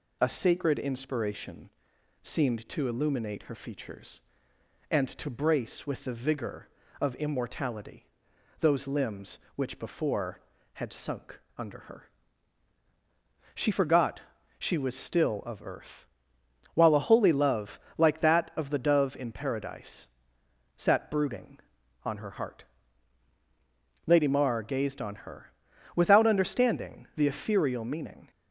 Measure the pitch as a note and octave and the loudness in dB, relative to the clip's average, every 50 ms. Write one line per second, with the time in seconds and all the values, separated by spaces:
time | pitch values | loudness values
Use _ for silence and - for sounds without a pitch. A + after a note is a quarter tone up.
0 | _ _ _ _ C3+ B2 - - - F3+ F3 F3+ - E3 D3 - - C#3+ C3 B2 | _ _ _ _ -2 -2 0 0 2 2 2 4 2 2 2 2 0 -4 -4 -4
1 | - - C3+ A#2 A2 G#2 G#2 - - G2 E2+ F2 - - _ _ _ _ _ _ | -6 -6 -4 -2 -2 -2 -4 -6 -10 -12 -12 -14 -16 -20 _ _ _ _ _ _
2 | _ _ _ _ _ - - - D3+ C3 A#2 A2+ - - - D#3 C#3 B2 A#2 A#2+ | _ _ _ _ _ -6 0 0 2 2 0 -2 -6 -8 -4 -2 -2 -2 -2 0
3 | D3 D3+ C#3 B2 A2+ G#2+ G#2 - - - A#2 - - A#2+ G#2 - - - - - | 0 0 0 -2 -2 -4 -6 -8 -8 -12 -12 -10 -10 -12 -12 -12 -12 -14 -14 -12
4 | - - - - _ _ _ _ _ _ _ _ _ _ _ _ _ _ E3 D3 | -14 -18 -18 -18 _ _ _ _ _ _ _ _ _ _ _ _ _ _ 0 0
5 | C3+ - - - - C#3+ A#2+ A2+ C#3+ D#3+ D#3+ C#3 A2+ - - - - C#3+ C3+ - | 0 -2 -6 -10 -8 -8 -6 0 2 2 2 2 0 -4 -10 -10 -6 -6 -8 -6
6 | - C3 A#2+ A2+ A#2+ D3 D#3 C#3+ B2+ G2 - E2 - _ _ _ _ _ _ - | -6 -8 -6 -2 0 -2 0 0 -4 -8 -8 -10 -16 _ _ _ _ _ _ -2
7 | D3+ C#3 B2 - D3+ D3 D3 B2+ A#2+ A#2 - - C#3+ B2+ A2+ G#2+ G#2 G2+ - - | -2 -2 -2 -4 -4 -2 -2 -2 -4 -4 -4 -4 -4 -4 -4 -6 -12 -12 -18 -18
8 | _ _ _ _ _ _ _ _ _ _ _ _ - D#3 C#3+ C3 - C3+ C#3 C#3+ | _ _ _ _ _ _ _ _ _ _ _ _ 2 2 2 2 -2 -2 -2 -2
9 | C3+ A2+ G#2 G2 G2 - - - _ _ _ - C3+ B2 - - - - - - | -2 -2 -4 -8 -10 -12 -14 -16 _ _ _ -6 -4 -4 -4 -10 -10 -12 -6 -4
10 | D#3+ D3 B2 G#2 F#2+ F2+ - - _ _ _ _ _ _ _ - C3 G#2+ - - | -2 0 0 0 -2 -4 -6 -12 _ _ _ _ _ _ _ -10 -8 -8 -8 -8
11 | - - B2+ G#2 - - - - _ _ _ - A#2 G#2+ - - - - - - | -6 -6 -6 -8 -10 -18 -20 -20 _ _ _ -10 -10 -10 -10 -14 -16 -16 -18 -18
12 | - _ _ _ _ _ _ _ _ _ _ _ _ _ _ _ _ _ _ _ | -18 _ _ _ _ _ _ _ _ _ _ _ _ _ _ _ _ _ _ _
13 | _ _ _ _ _ _ _ _ _ - _ - - A3 G3 - F3 D3+ E3 F3 | _ _ _ _ _ _ _ _ _ -16 _ -2 -2 0 2 0 2 4 4 4
14 | D3+ G#2 - - - - _ _ _ _ _ _ - - F3+ D3+ C3+ C3 B2+ - | 4 2 -4 -8 -20 -20 _ _ _ _ _ _ -4 -2 -2 -2 -2 -4 -6 -6
15 | - - - E3+ D#3+ B2+ G#2+ G2+ - B2 A2+ G2+ - G2+ F#2 - - - - - | -10 -2 0 0 2 2 0 -4 -6 -10 -10 -10 -10 -12 -12 -12 -14 -18 -20 -20
16 | - _ _ _ _ _ _ _ _ _ _ _ _ - _ E3 E3 E3 D3+ C#3+ | -20 _ _ _ _ _ _ _ _ _ _ _ _ -4 _ 6 6 8 6 4
17 | C3+ - A3+ A#3+ A3 F3+ D3+ C3+ C#3+ C#3+ B2 G#2+ G#2 G2 - - - - - - | 6 6 4 6 6 4 4 4 2 2 2 0 -4 -8 -12 -18 -20 -16 0 4
18 | D#3+ D#3 D3+ - - D#3 D#3+ E3+ E3+ - - E3 D3 C#3 D3 C#3 B2+ D3 C#3+ C#3+ | 4 4 4 4 4 4 4 4 2 -2 -6 -6 -4 -2 -4 0 2 4 4 4
19 | C#3 C3+ - - B2+ A#2 A2 - D3 C#3 A#2 A2 F#2 F2+ F#2 F#2 - - - - | 2 0 -2 -8 -8 -8 -8 -6 -4 -4 -4 -4 -6 -8 -10 -10 -14 -14 -16 -16
20 | - _ _ _ _ _ _ _ _ _ _ _ _ _ _ - - E3+ D3 - | -18 _ _ _ _ _ _ _ _ _ _ _ _ _ _ -2 2 2 2 2
21 | - - - D3+ D3+ C3+ - - - - - - _ _ _ _ _ _ _ _ | 2 -2 -2 0 0 0 -4 -8 -12 -18 -20 -20 _ _ _ _ _ _ _ _
22 | _ B2 G#2+ G2+ G#2+ G2+ - - A2 - - - - _ _ _ _ _ _ _ | _ -6 -6 -6 -8 -12 -6 -6 -6 -6 -8 -18 -20 _ _ _ _ _ _ _
23 | _ _ _ _ _ _ _ _ _ _ _ _ _ _ _ _ _ _ _ _ | _ _ _ _ _ _ _ _ _ _ _ _ _ _ _ _ _ _ _ _
24 | _ - E3+ E3+ D#3 C#3 C#3 C#3+ D3 C3 A#2+ A2+ G#2+ - C3 C3 C#3 C#3 - - | _ 6 6 6 6 4 2 2 2 2 0 -2 -4 -4 -2 -2 -2 -2 -4 -6
25 | B2 G#2 G#2+ - - - D2 - - - _ _ _ _ _ _ - - - E3+ | -8 -8 -8 -10 -12 -14 -14 -14 -18 -20 _ _ _ _ _ _ -20 -6 0 0
26 | F3 - G3+ A3 A3 A3+ G#3+ F#3+ F#3 - - - B3+ B3 F#3 A2+ G2+ F2 F2 - | 6 8 8 8 8 6 4 2 0 0 2 2 2 2 2 -2 -4 -8 -10 -16
27 | B2 - _ D#3 D3 C#3+ C3 - - - G#3+ G3 D#3+ C3+ B2 A#2+ A2 A#2 C#3+ E3 | -20 -14 _ 2 2 2 2 -2 -2 2 2 2 2 2 0 -2 -4 -4 -6 -6
28 | D3+ G#2 - C#2 - - _ _ _ _ | -8 -10 -12 -16 -20 -20 _ _ _ _